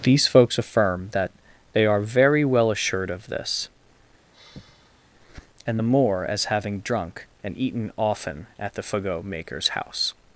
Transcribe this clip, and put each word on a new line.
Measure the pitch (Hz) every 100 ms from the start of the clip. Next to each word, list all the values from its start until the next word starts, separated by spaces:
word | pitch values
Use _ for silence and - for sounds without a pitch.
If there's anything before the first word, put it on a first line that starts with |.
These | - 135
folks | - 131 120 -
affirm | - 117 101 90 95
that | 98 90 _ _ - _
they | 110
are | 107 104
very | 104 123 135 151
well | 143 123 113
assured | 104 - 95 92
of | 90 -
this, | - - - - _ _ _ _ _ _ _ - - - _ _ _ _ _ - - - _ -
and | 113
the |
more | 113 135 123 92 90
as | 104
having | - 107 104 101
drunk | - 117 85 - - _
and | 104
eaten | - 131 117 107 -
often | 107 104 - 73 - -
at | 101
the | -
fagot | - 104 95 85 98
maker's | 82 82 71 -
house. | - - - - - _